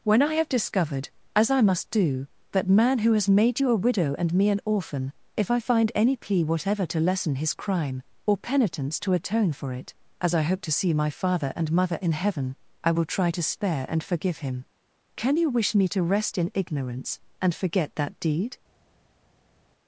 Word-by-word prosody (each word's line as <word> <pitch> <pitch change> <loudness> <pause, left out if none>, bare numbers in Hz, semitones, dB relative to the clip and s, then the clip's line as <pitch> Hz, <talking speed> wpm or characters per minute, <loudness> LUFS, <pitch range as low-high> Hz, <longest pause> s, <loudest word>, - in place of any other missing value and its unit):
When 215 +4 +5
I 305 +2 +1
have 320 0 +1
discovered, 170 - -1 0.3
as 220 +4 +4
I 270 -1 +4
must 190 -5 +2
do, 145 - +1 0.3
that 190 -1 +1
man 230 +7 +5
who 225 +1 +4
has 210 -2 +2
made 225 +6 +4
you 275 -2 +2
a 235 - +4
widow 185 - +1
and 170 -1 -1
me 195 +3 +4
an 200 -1 +1
orphan, 160 -11 -2 0.2
if 210 +2 -1
I 240 - +3
find 225 -2 +2
any 235 +6 +3
plea 195 -8 -1
whatever 190 +5 0
to 160 - -1
lessen 175 -4 +1
his 155 +3 0
crime, 150 -10 -3 0.2
or 205 -1 +3
penitence 170 - -1
to 190 -2 0
atone 195 +2 +1
for 140 -2 -6
it, 125 +1 -10 0.3
as 175 -1 +1
I 165 -2 +3
hope 185 +5 -1
to 160 - -6
see 170 +3 +2
my 150 0 +1
father 170 -3 -1
and 160 -2 -1
mother 180 -2 +1
in 170 -3 +1
heaven, 155 -7 -2 0.3
I 165 - +2
will 165 0 +2
try 175 +2 0
to 170 0 -4
spare 160 -5 -1
and 160 - 0
forgive 175 0 -2
him. 130 -2 -6 0.5
Can 275 +7 +1
you 335 -1 +3
wish 235 -6 +1
me 195 -2 +4
to 185 +1 -1
rest 200 +5 0
in 175 +2 -1
ignorance, 135 -10 -4 0.2
and 185 -2 +2
forget 180 -3 -1
that 145 -2 -4
deed?" 175 +10 -2
185 Hz, 200 wpm, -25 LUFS, 155-215 Hz, 0.5 s, When